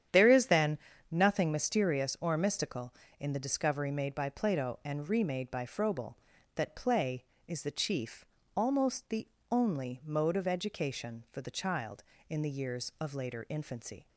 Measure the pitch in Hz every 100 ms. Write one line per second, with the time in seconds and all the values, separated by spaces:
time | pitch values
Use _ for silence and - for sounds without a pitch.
0 | _ 180 220 262 - 165 151 151 - -
1 | _ 165 196 - 165 151 - 214 196 139
2 | 135 - 165 160 196 - - 127 123 -
3 | - _ 143 139 135 - 156 143 143 143
4 | 139 139 139 - 214 175 127 - 143 143
5 | 147 226 185 131 131 127 123 - 214 151
6 | 113 - _ _ _ - 202 - 254 233
7 | 131 127 _ _ - 165 147 - - 175
8 | 110 - - _ _ - 240 277 269 254
9 | _ 220 - _ _ 240 233 147 127 127
10 | 151 151 160 180 180 180 202 - 143 -
11 | 123 117 - - 131 - 190 165 110 -
12 | _ _ _ 156 151 139 131 123 - _
13 | 156 139 127 117 110 151 147 120 - 95
14 | -